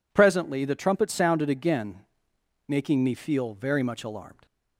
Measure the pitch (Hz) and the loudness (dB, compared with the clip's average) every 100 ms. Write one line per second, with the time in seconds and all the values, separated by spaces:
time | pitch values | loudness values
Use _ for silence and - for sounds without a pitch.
0 | _ - 202 180 160 135 139 135 185 196 | _ 6 6 4 -4 -4 -4 -2 0 0
1 | 214 - 170 165 147 135 170 143 104 95 | -2 2 2 2 0 0 0 -2 -4 -12
2 | _ _ _ _ _ _ - 143 139 139 | _ _ _ _ _ _ -4 -4 0 0
3 | 131 117 - 139 120 101 131 143 123 113 | 0 -2 -2 -2 -2 -6 -2 0 -2 -6
4 | 113 104 - - _ _ _ | -10 -12 -14 -20 _ _ _